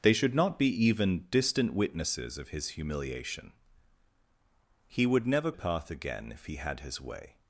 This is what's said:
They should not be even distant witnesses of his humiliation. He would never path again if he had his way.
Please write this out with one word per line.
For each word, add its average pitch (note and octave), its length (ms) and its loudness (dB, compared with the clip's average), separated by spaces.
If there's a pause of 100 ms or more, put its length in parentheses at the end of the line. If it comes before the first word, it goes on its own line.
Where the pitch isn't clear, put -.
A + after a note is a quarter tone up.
They A2 120 6
should B2+ 200 2
not E3 240 2
be C#3 100 4
even G#2+ 600 4
distant B2+ 440 2
witnesses D2 640 -2
of C#2 120 -12
his D2+ 200 -6
humiliation. C#2+ 800 -6 (1400)
He - 180 2
would B2 220 4
never D3+ 240 2
path E2 380 -2
again A1+ 420 -8
if A1+ 140 -16
he D2+ 100 -6
had C#2+ 240 -6
his C#2 200 -10
way. A#1 360 -12 (140)